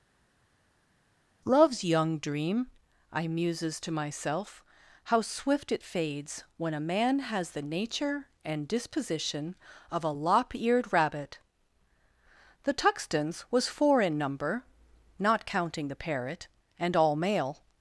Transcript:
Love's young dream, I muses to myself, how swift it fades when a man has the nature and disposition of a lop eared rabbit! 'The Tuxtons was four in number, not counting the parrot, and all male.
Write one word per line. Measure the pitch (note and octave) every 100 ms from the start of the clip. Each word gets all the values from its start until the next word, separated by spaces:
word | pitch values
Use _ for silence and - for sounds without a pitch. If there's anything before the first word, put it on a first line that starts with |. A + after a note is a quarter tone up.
| _ _ _ _ _ _ _ _ _ _ _ _ _ _ -
Love's | C4+ D#4 A#3+
young | F3+ D#3+ D#3+ D#3+
dream, | D3+ D3 D#3 A3 B3+ _ _ _ _
I | D#3 E3
muses | E3 E3+ E3 D#3+ D#3
to | -
myself, | D#3 D3 - D3+ D#3+ G#3 - _ _ - -
how | - A#3
swift | G#3+ - - C#4+ -
it | A#3
fades | - F#3 D#3+ C#3+ D3 - - -
when | E3 D3+
a | D#3
man | F#3+ B3 C#4
has | B3+ G#3+ E3+
the | D3
nature | C#3+ E3 A3+ - C#4+ C#4+ C4+ _ -
and | D3+ D3
disposition | A3+ - D#4+ A#3+ D#3 - D3+ D#3 F3+ - - -
of | E3
a | D#3+
lop | C#3+ D#3 G#3 B3+
eared | A3+ A#3 B3 A#3+
rabbit! | F3+ D#3 D3 - - _ _ _ _ _ _ _ _ _ - - _
'The | - C#4
Tuxtons | F#4+ G#4+ - D#3 D3+ F3 -
was | B3 -
four | - D4 C4+
in | F#3+ D3+
number, | C#3 C#3 D3 A3+ - _ _ _ _ -
not | G3+ A3 -
counting | G3 E3+ E3 D3
the | C#3
parrot, | E3 C#3 B2 E3 - _ _ -
and | F3 F3
all | D#3 D3
male. | F#3 G3+ C3+ D3+ _ _